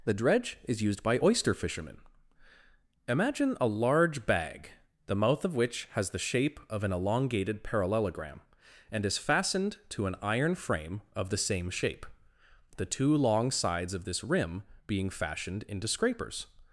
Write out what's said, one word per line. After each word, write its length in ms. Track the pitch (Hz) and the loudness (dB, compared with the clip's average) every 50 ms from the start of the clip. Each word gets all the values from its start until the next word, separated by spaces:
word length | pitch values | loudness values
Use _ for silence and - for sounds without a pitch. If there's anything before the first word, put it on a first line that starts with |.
| - | 2
The 100 | 117 104 | 0 0
dredge 440 | 101 113 139 196 247 240 - - - - | 4 4 4 4 4 2 -2 -12 -10 -4
is 180 | - 123 107 | -4 -2 2
used 220 | 107 104 101 - - | 2 2 0 2 2
by 160 | 110 120 - | 2 2 4
oyster 320 | - 185 233 233 - 127 95 | 4 4 4 4 2 2 0
fishermen. 480 | - - 85 - - 78 69 - - - - _ _ _ _ _ _ - - - - _ - _ _ _ _ _ _ _ - | 2 -2 -4 -4 -6 -10 -12 -14 -18 -20 -20 _ _ _ _ _ _ -20 -20 -20 -20 _ -20 _ _ _ _ _ _ _ -2
Imagine 480 | 120 147 208 277 285 - - 269 254 - | 0 2 2 0 2 0 0 0 2 2
a 80 | 127 | 0
large 580 | 113 104 107 117 123 143 160 170 170 147 139 104 | 0 2 2 2 4 6 6 4 4 2 -4 0
bag, 440 | - 104 87 80 - - - 78 - - - _ _ _ _ _ | 2 2 2 2 -4 -8 -14 -16 -18 -20 -20 _ _ _ _ _
the 80 | - 98 | -2 0
mouth 280 | 101 107 117 147 - - | 4 4 4 4 2 0
of 140 | 190 165 | -2 2
which 280 | 120 120 123 - - - - - | 2 0 0 0 -8 -10 -4 -2
has 180 | 110 101 - | -2 -2 0
the 80 | - 98 | -2 -4
shape 420 | - - - 123 135 151 147 - - - | -4 0 0 2 2 0 -2 -6 -12 -8
of 140 | 110 104 104 | -4 -2 0
an 100 | 98 92 | 0 0
elongated 720 | 90 92 101 110 123 135 127 120 101 95 101 110 104 - | 0 2 2 2 2 2 2 0 0 0 0 -2 -4 -6
parallelogram, 760 | - - 107 92 90 107 113 107 92 80 80 78 76 65 - _ _ _ _ _ - - - - - | -2 0 0 2 2 2 2 0 0 -2 -6 -10 -10 -12 -16 _ _ _ _ _ -20 -20 -20 -16 -6
and 140 | 107 110 101 | -4 -2 0
is 120 | 98 - | 0 -2
fastened 640 | - - - 151 175 190 - - 95 95 208 - - _ - | -2 0 2 2 2 2 0 -2 0 -2 -2 -4 -8 _ -10
to 180 | - - 98 | -4 -2 -2
an 80 | 95 92 - | -2 -2 -4
iron 340 | - 101 110 120 143 165 185 | -2 -2 0 2 2 0 0
frame 460 | - - - 113 80 78 82 92 107 - _ _ | -2 -2 -2 -2 -2 -2 -8 -10 -10 -10 _ _
of 160 | 110 98 92 | -6 -2 -2
the 60 | 101 | -2
same 320 | 92 - - 104 90 87 90 | -2 0 -2 -2 -2 -2 -4
shape, 360 | - - - 107 64 - - - - _ - - _ _ _ _ - - - _ - | -4 -2 -2 -2 -2 -4 -14 -16 -16 _ -20 -20 _ _ _ _ -20 -20 -20 _ -8
the 80 | - 98 | -8 -6
two 280 | - - - 131 143 151 | -6 -2 0 2 4 4
long 360 | 151 139 117 107 110 117 135 | 4 4 4 4 4 2 2
sides 420 | 131 - - 95 85 87 90 87 98 | 0 0 0 0 0 0 -2 -4 -6
of 120 | 90 85 | -6 -6
this 180 | - 90 - - | -6 -6 -6 -2
rim 400 | 117 170 185 113 85 82 95 - - - - _ | 0 0 0 0 0 -4 -8 -10 -12 -20 -20 _
being 220 | - 107 95 95 95 | -2 -2 0 0 -2
fashioned 540 | - - 92 76 78 - - - 90 107 - | -4 -4 -6 -6 -4 -8 -8 -6 -6 -8 -8
into 240 | - 104 95 98 | -8 -8 -6 -4
scrapers. 600 | 113 - - 220 254 247 - - - - - - - _ - - - | -4 -2 0 0 0 0 -2 -8 -10 -10 -12 -14 -14 _ -20 -20 -20